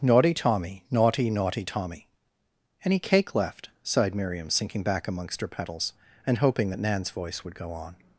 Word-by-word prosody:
Naughty 130 +6 +7
Tommy, 95 - 0
naughty, 115 +1 +4
naughty 100 0 -1
Tommy!" 90 -1 -6 0.8
"Any 190 +1 +4
cake 195 +1 +3
left?" 100 -5 -2
sighed 100 0 +2
Miriam, 90 -5 -4
sinking - - +1
back - - -1
amongst 90 -1 -5
her - - -2
petals 80 -1 -4 0.3
and 125 -3 +2
hoping 125 -8 +3
that 95 - -5
Nan's 100 -3 -1
voice 90 -1 -7
would 90 -1 -11
go 85 -2 -9
on. 80 +2 -11
100 Hz, 170 wpm, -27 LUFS, 90-120 Hz, 0.8 s, Naughty